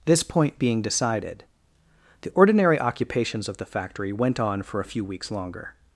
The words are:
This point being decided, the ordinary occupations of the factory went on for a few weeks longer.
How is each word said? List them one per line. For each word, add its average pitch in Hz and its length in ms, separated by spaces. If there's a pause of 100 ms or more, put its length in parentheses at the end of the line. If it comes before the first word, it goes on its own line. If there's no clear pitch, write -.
This 160 180
point - 340
being 117 240
decided, 104 600 (760)
the - 100
ordinary 190 480
occupations 120 680
of 98 100
the - 100
factory 98 440
went 123 280
on 101 240
for - 160
a 98 60
few 110 200
weeks 95 240
longer. 95 460 (200)